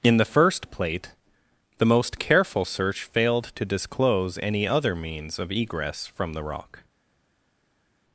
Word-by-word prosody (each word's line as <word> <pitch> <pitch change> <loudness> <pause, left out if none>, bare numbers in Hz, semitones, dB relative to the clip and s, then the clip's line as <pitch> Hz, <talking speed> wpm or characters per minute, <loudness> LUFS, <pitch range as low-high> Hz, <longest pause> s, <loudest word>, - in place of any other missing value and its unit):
In 120 -1 +7
the 110 - +5
first 165 +5 +3
plate, 90 0 -5 0.7
the 115 - +3
most 120 +2 +3
careful - - +3
search 95 +1 -3
failed 120 +1 +1
to 110 - -5
disclose 95 -1 0
any 105 +1 -1
other 135 -6 +1
means 80 -1 -8
of 85 0 -6
egress 85 -9 -4
from 80 - -6
the 80 - -7
Rock. 75 0 -10
100 Hz, 140 wpm, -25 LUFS, 85-115 Hz, 0.7 s, In